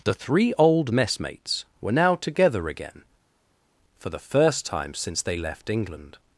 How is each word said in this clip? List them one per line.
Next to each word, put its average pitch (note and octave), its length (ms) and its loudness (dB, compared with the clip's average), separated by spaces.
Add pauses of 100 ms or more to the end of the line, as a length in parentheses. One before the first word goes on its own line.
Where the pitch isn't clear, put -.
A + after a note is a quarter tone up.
The G#2 120 0
three G#3 420 2
old D#3+ 340 4
messmates - 760 -2 (160)
were F#2+ 100 -2
now F3 240 4
together D3 540 0
again, - 340 -12 (920)
for - 120 -10
the D#2+ 100 -8
first D3+ 460 2
time D2 280 -6
since - 300 -6
they F2+ 140 -4
left D#2+ 340 -6
England. E2+ 480 -6 (180)